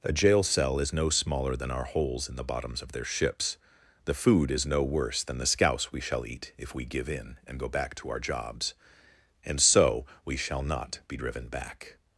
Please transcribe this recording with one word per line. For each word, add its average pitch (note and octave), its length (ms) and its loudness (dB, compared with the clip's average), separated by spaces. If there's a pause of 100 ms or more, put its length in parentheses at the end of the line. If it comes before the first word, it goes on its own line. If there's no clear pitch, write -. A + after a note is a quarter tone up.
A - 80 0
jail G2+ 300 6
cell C#2 380 2
is D2 120 0
no D#2+ 180 2
smaller C2+ 460 0
than B1+ 140 -6
our B1+ 140 -2
holes B1+ 440 -2
in B1 80 -10
the B1 80 -6
bottoms A#1+ 380 -6
of - 100 -16
their A#1+ 140 -6
ships, - 520 -2 (480)
the D#2 100 2
food E2+ 340 6
is C2 160 0
no D2 160 2
worse C2+ 420 -2
than B1 140 -6
the C2 80 -4
scouse - 460 2
we C2 100 -6
shall B1 240 -4
eat - 320 -12
if - 160 -10
we C2 120 -6
give B1 220 -4
in B1+ 380 -8
and C2 140 -10
go C2 100 -4
back C2 260 -4
to - 140 -10
our A#1+ 100 -4
jobs! A#1 540 -6 (720)
And C#2+ 160 -2
so B1+ 440 6 (200)
we C#2 100 -2
shall C2+ 280 -4
not C#2+ 440 -4
be - 100 -10
driven A#1+ 340 -8
back! - 500 -12 (180)